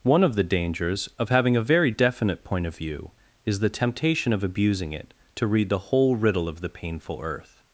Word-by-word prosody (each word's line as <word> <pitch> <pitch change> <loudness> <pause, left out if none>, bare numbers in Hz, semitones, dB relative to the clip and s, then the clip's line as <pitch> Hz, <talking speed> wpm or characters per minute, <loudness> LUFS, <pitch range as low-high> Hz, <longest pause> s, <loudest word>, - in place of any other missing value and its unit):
One 145 +9 +6
of 180 - +4
the 100 -2 +2
dangers 85 +1 -2
of 115 -2 -2
having 125 -1 +5
a 115 - +3
very 155 +4 +4
definite 120 -4 +1
point 90 -3 -3
of 80 - -6
view 80 -3 -9 0.3
is 100 -2 -1
the 110 - +3
temptation 125 +4 0
of 105 -2 0
abusing 95 -4 -1
it 75 - -12 0.2
to - - -1
read 105 -1 +2
the 100 -1 -3
whole 130 -1 +4
riddle 105 -7 +1
of 85 +1 -9
the 90 - -5
painful 80 -2 -9
earth. - - -9
105 Hz, 210 wpm, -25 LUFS, 90-125 Hz, 0.3 s, One